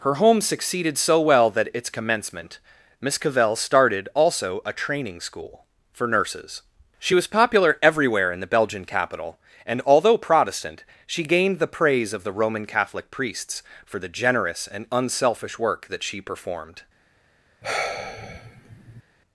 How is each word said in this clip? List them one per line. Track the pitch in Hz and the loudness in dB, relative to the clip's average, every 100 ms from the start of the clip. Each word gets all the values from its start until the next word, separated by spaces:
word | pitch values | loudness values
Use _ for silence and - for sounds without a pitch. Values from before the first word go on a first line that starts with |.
Her | 135 | -2
home | 139 220 226 | 4 6 6
succeeded | - 151 - 180 160 139 | 2 -4 -4 -4 -4 -2
so | - 160 | 2 4
well | 156 131 113 | 6 6 6
that | 107 107 | 2 -2
its | 120 - | -4 -8
commencement, | - 110 110 - 90 85 - _ _ _ _ | -8 -4 -4 -4 -14 -16 -20 _ _ _ _
Miss | 135 - | -6 -4
Cavell | 156 131 110 | -2 2 2
started | 113 - 139 127 98 98 | 0 4 4 6 2 -4
also | 143 165 - 95 95 | 2 2 2 -6 -6
a | 107 | -8
training | - - 143 120 87 | -6 -6 -6 -8 -10
school | - 90 78 - _ _ _ | -14 -12 -16 -18 _ _ _
for | - 120 | -6 0
nurses. | 110 - - - - _ _ _ _ | 2 0 -8 -14 -16 _ _ _ _
She | - | 2
was | 180 - | 2 2
popular | 214 233 208 170 - | 2 4 4 4 6
everywhere | 156 156 135 104 92 | 4 4 2 2 0
in | 90 | -2
the | 92 | 0
Belgian | 117 107 101 87 | 2 2 -2 -4
capital, | 98 87 82 80 - _ - - | -4 -4 -6 -10 -12 _ -16 -8
and | 120 | -4
although | 135 147 208 233 | 4 6 6 2
Protestant, | - 160 120 - 78 80 - _ - | 2 2 2 -4 -12 -14 -20 _ -10
she | - | -8
gained | 151 175 190 175 | 0 2 2 0
the | 160 | -4
praise | - 160 131 107 | 0 2 2 -2
of | 104 | -6
the | 98 | -6
Roman | 98 110 110 | -2 -2 -2
Catholic | 107 110 98 92 - | -4 -2 -2 -6 -12
priests | - 127 - - - - - | -8 -6 -8 -12 -12 -14 -20
for | _ 101 | _ -10
the | 90 | -10
generous | 85 123 123 87 82 - | -2 0 0 -2 -6 -10
and | 101 117 | -12 -4
unselfish | 123 127 - 127 110 110 - | -2 -2 0 0 -2 -10 -4
work | 113 92 - | -4 -4 -8
that | 92 | -8
she | - 101 | -8 -10
performed. | 95 92 - 85 80 80 - _ _ _ _ _ _ _ - - - - - - - - - - _ - - 117 _ _ _ | -12 -12 -10 -10 -12 -18 -20 _ _ _ _ _ _ _ -8 -6 -6 -10 -14 -16 -18 -18 -20 -20 _ -20 -20 -20 _ _ _